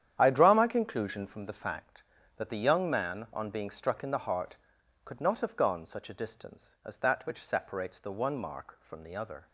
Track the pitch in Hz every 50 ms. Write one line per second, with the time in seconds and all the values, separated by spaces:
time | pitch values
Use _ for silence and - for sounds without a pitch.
0 | _ _ _ - 120 135 131 131 165 185 214 220 226 240 240 240 214 - - 123
1 | 104 98 - 104 101 98 - 107 101 101 104 - - 101 90 - _ _ _ -
2 | _ _ _ _ _ _ _ - 110 - 117 104 107 135 156 180 185 170 139 110
3 | 92 87 90 104 113 - - - 107 104 101 110 104 101 - - - 135 120 -
4 | - 139 139 131 - 113 92 90 90 - - _ _ _ _ _ _ _ _ _
5 | _ - - - 143 180 226 - - 208 - - 131 104 92 82 80 - - 104
6 | - - 101 - 92 - - _ - - - - - - - _ _ - - -
7 | - 127 131 - - - 123 - - - - 107 - - - 95 92 92 - -
8 | - 101 98 104 123 139 147 - 98 78 - 139 - - - _ _ _ - 80
9 | 80 82 - - 113 104 78 71 - _